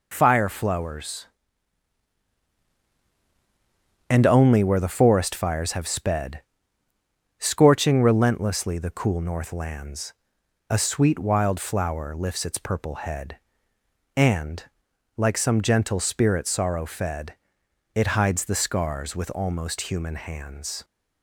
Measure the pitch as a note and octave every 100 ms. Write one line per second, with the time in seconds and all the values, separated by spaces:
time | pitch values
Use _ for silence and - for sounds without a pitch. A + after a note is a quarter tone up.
0 | _ - C3+ B2 G2+ - G#2+ F2 E2 D2+
1 | - - - _ _ _ _ _ _ _
2 | _ _ _ _ _ _ _ _ _ _
3 | _ _ _ _ _ _ _ _ _ _
4 | _ B2 A#2 B2 C3 A2+ F#2+ F#2+ F2 -
5 | B2 G2+ F2 - F2 D#2+ E2 F#2 D#2+ -
6 | G2 D#2+ C2+ D2 _ _ _ _ _ _
7 | _ _ _ _ - - D3 C#3 D3+ C3+
8 | A#2+ A2 A#2+ A2+ G#2 F#2+ - E2+ E2+ -
9 | A2 E2+ E2+ E2+ D#2 E2+ D#2+ D2+ C#2+ C#2
10 | - _ _ _ _ _ _ A2 - -
11 | C#3+ D3+ G2+ G#2 G2+ F#2+ - G#2 F2 D#2+
12 | D2 D#2 F#2 - E2+ - - F#2 D#2+ C#2+
13 | - D2 C2+ - _ _ _ _ _ _
14 | _ - C#3 F#2 D2+ E2 - _ _ _
15 | _ - A2 G#2+ - A2+ G#2 A2+ G#2+ F#2+
16 | - - A2 F#2 - - F#2 E2+ D#2+ -
17 | F2 D2+ D2+ - _ _ _ _ _ A2
18 | G2+ G#2+ G2+ F2+ - G2 - G2 D#2+ C#2
19 | D2 F2 F2+ - F#2+ E2+ E2 - - F#2
20 | E2 D#2 - D#2 C#2 C#2+ C#2+ - - _
21 | _ _